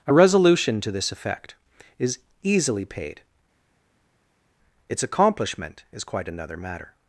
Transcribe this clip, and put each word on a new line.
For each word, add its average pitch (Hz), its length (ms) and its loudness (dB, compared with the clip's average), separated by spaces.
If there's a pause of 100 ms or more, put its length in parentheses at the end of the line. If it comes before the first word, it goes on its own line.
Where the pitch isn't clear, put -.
A 135 60 4
resolution 175 680 6
to 110 100 -6
this 95 200 -6
effect - 440 -10 (420)
is 127 220 -4 (220)
easily 135 440 0
paid; - 360 -12 (1700)
its - 140 -6
accomplishment 123 880 -2
is - 120 -14
quite 92 240 -8
another 82 280 -10
matter. 90 380 -12 (160)